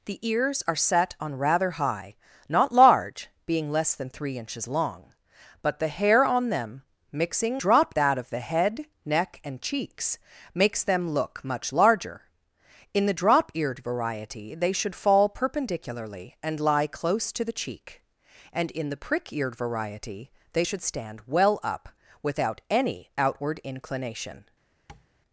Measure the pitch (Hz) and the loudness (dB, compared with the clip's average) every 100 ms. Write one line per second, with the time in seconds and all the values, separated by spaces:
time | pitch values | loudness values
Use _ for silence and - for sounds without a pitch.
0 | - 196 226 220 269 277 - 160 - 175 | -10 -6 -2 0 0 -2 -4 -2 2 2
1 | 180 - 151 135 143 175 185 151 139 104 | 2 -4 -8 0 2 2 2 0 -2 -2
2 | 95 - _ _ - 160 277 240 262 135 | -10 -20 _ _ -2 2 4 8 10 8
3 | 95 - - _ - 165 151 151 156 - | 0 -12 -18 _ -4 -2 0 -2 -2 -4
4 | 131 - 143 127 110 120 113 143 147 90 | -6 -6 -6 -6 -10 -10 -4 -2 -2 -4
5 | 82 _ _ _ - - 151 - 156 151 | -18 _ _ _ -20 -4 -4 -2 -4 0
6 | 208 226 269 247 247 160 113 131 _ _ | 4 6 6 2 0 -2 -4 -10 _ _
7 | _ 143 170 - 226 262 180 254 330 - | _ -4 -2 -2 -4 -2 4 4 4 2
8 | 143 131 120 117 113 165 190 226 294 _ | 2 0 -4 -8 -2 0 0 -2 -14 _
9 | 147 151 185 - 143 131 - 285 208 - | -2 0 -2 -8 -12 -10 -6 -6 -6 -8
10 | - - _ - - 175 208 - - 185 | -8 -8 _ -20 -12 2 2 2 0 0
11 | 175 147 117 - 135 123 - 143 208 220 | 0 -2 -4 -8 -8 -6 -2 4 6 4
12 | - - _ _ _ _ _ - _ 202 | -2 -14 _ _ _ _ _ -20 _ 0
13 | 202 175 185 277 - 160 147 123 120 123 | 0 2 4 4 2 -4 -4 -4 -6 -4
14 | 117 110 107 113 107 165 175 190 202 - | -4 -6 -10 -12 -12 -2 -2 0 -4 -2
15 | 202 196 208 - 262 302 240 175 - 120 | 4 6 4 2 -2 -2 -4 -6 -6 -8
16 | 110 98 104 _ 160 156 151 147 151 - | -8 -10 -14 _ -6 0 2 2 0 -2
17 | 165 214 - - 226 - - 101 - - | -2 -2 -4 -6 -6 -6 -10 -10 -16 -20
18 | _ _ _ - - - 170 - 147 139 | _ _ _ -20 -8 -4 -4 -2 -4 -4
19 | - 330 - 147 131 117 120 117 107 104 | -2 -2 -2 -4 -4 -2 -2 -2 -4 -8
20 | - 98 127 _ _ 165 175 190 - 120 | -10 -12 -14 _ _ -2 -2 -4 -6 -8
21 | 110 110 127 156 196 208 110 92 - _ | -10 -14 -2 4 4 2 -4 -6 -10 _
22 | _ _ 147 143 120 110 _ 220 254 95 | _ _ -4 -2 -2 -4 _ 0 0 -4
23 | - - 139 - 143 160 135 127 - 131 | -10 -2 0 0 -6 -6 -8 -10 -6 -6
24 | 127 110 101 69 - _ _ _ _ - | -6 -8 -12 -14 -20 _ _ _ _ -20
25 | _ _ _ | _ _ _